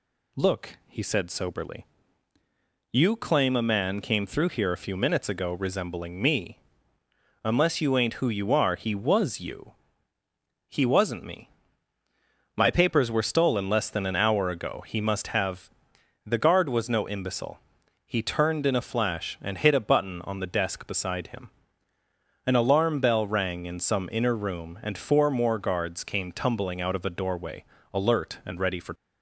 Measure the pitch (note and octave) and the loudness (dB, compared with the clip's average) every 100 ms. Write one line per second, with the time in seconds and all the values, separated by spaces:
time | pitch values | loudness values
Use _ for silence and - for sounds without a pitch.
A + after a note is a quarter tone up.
0 | _ _ _ - F3+ B2 - - _ - | _ _ _ 2 2 2 -6 -18 _ -8
1 | G2+ G#2+ F2 - F2+ F2 D#2 - - _ | -2 -2 -2 -4 -4 -4 -8 -10 -16 _
2 | _ _ _ _ _ _ _ _ _ B2 | _ _ _ _ _ _ _ _ _ 4
3 | F3+ A3+ - D3+ C3 B2+ A#2 G#2+ F#2+ G2 | 4 2 2 4 4 2 2 2 2 -2
4 | - G#2+ G2+ - E3+ - F#2+ F2 - F#2+ | 0 0 0 -2 -2 0 0 -2 -4 -2
5 | C3+ E3+ - F#2 F2+ F2+ F#2+ F#2+ F2+ E2+ | 0 0 -2 -4 -4 -2 -4 -4 -6 -6
6 | E2+ F2+ B2+ C3+ E2 - _ _ _ _ | -8 -2 0 0 -4 -16 _ _ _ _
7 | _ _ _ _ A2 A#2+ E3 - D3 C3 | _ _ _ _ 0 2 2 2 0 2
8 | A#2+ - B2+ G2+ G2+ D3 G2+ F2 A2+ G2+ | 0 0 -2 -2 0 2 2 0 -2 -2
9 | A#2 G#3 D#3 - F2 A1 - _ _ _ | 2 2 0 -4 -8 -10 -16 _ _ _
10 | _ _ _ _ _ _ _ - B2+ D#3 | _ _ _ _ _ _ _ 0 4 4
11 | G3+ G#2+ E2 F2 - _ _ _ _ _ | 2 -4 -8 -12 -16 _ _ _ _ _
12 | _ _ _ _ _ - G#2+ - F3+ D#3+ | _ _ _ _ _ 2 4 4 4 4
13 | A#2+ A2+ - - E3+ G#2+ G2 G#2+ - G#2+ | 2 0 2 2 4 2 2 0 0 -2
14 | F#2+ F2+ G#2+ G#2+ F#2 F2 D#2+ - - A2 | -2 2 4 4 0 -2 -6 -8 -6 -2
15 | G#2+ G#2 - A2+ G2 F2+ - _ _ _ | 0 0 0 0 0 -4 -14 _ _ _
16 | _ _ G#2+ A2 D#3 F#3 D#3 A#2+ A2+ A2+ | _ _ -4 2 4 4 2 0 2 0
17 | F#2+ G2+ F2+ - - - _ _ _ _ | 0 -4 -6 -6 -10 -12 _ _ _ _
18 | _ A#2 - - D3+ D#3 C#3 B2+ - A#2+ | _ -2 0 2 2 2 0 0 -2 0
19 | G2+ E2+ - - G2+ F#2 D3+ C#3+ G#2+ C3 | 0 -2 -6 -8 -8 -4 -2 -2 2 0
20 | F#2+ F2 F2+ G2 F#2 G#2 F#2+ - - G2+ | 0 -8 -6 -6 -4 -2 -4 -6 -10 -6
21 | F#2 F2+ E2+ - - _ _ _ _ _ | -4 -6 -8 -14 -16 _ _ _ _ _
22 | _ _ _ _ - B2+ A#2+ D3 E3 D3+ | _ _ _ _ 2 4 6 4 4 2
23 | B2+ A2+ G#2 G#2 F#2+ F2 F2 F2+ - G2+ | 4 2 2 0 0 -4 -6 -6 0 0
24 | F#2 A2+ B2 A#2 G2+ F2 E2 F2+ G#2+ G2+ | 0 0 0 0 -2 -4 -8 -8 -8 -8
25 | - D3 D3 B2+ A#2+ A2 G#2 F2+ E2+ E2+ | 2 4 4 2 0 0 0 -2 -2 -6
26 | - G2+ F2+ - B2+ A2 F#2 F2+ F2+ F#2 | -6 -4 -4 -2 -2 0 -2 -2 -2 -2
27 | F#2 E2+ F#2 F2+ E2 - _ - _ G2 | -4 -4 -4 -4 -6 -10 _ -20 _ -2
28 | G2+ A2 E2 - - F2 F#2 F2+ - E2+ | 2 2 0 -10 -10 -2 -2 -2 -8 -14
29 | _ _ | _ _